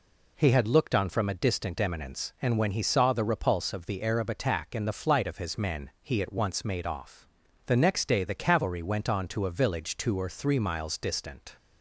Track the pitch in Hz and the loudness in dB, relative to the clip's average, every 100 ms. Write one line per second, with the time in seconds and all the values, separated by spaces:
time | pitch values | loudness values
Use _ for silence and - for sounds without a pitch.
0 | _ _ _ - 147 127 107 147 - 110 | _ _ _ 4 6 6 6 4 4 2
1 | 95 - 101 95 131 - 98 87 98 82 | 2 0 0 2 0 0 -4 -2 -2 -2
2 | 67 65 - _ 127 113 107 104 101 139 | -6 -8 -10 _ 0 2 0 0 0 4
3 | 127 117 107 107 - 95 - 98 - 95 | 4 2 0 0 2 2 -2 -8 -6 -4
4 | 113 113 113 110 135 90 - 113 107 - | 0 0 -2 -2 0 -2 -2 -4 -4 -2
5 | - 139 98 - 87 - 98 78 69 _ | 0 2 0 -4 -6 -2 -2 -4 -8 _
6 | - 117 92 101 101 - 110 92 85 73 | -2 -2 0 -2 -2 -2 -4 -4 -4 -6
7 | - - _ _ _ _ - 123 170 - | -10 -20 _ _ _ _ 2 4 4 2
8 | - 110 90 98 - 170 92 87 85 107 | 0 0 0 -2 2 2 2 -4 -2 -2
9 | 107 101 92 - 95 87 123 85 76 - | 0 -2 -2 -2 -2 0 0 0 -6 -4
10 | 127 95 92 - 143 139 98 80 80 - | -2 -2 -4 -4 -2 0 0 -2 -6 -4
11 | 95 - 76 65 - - _ _ | -4 -4 -8 -16 -20 -20 _ _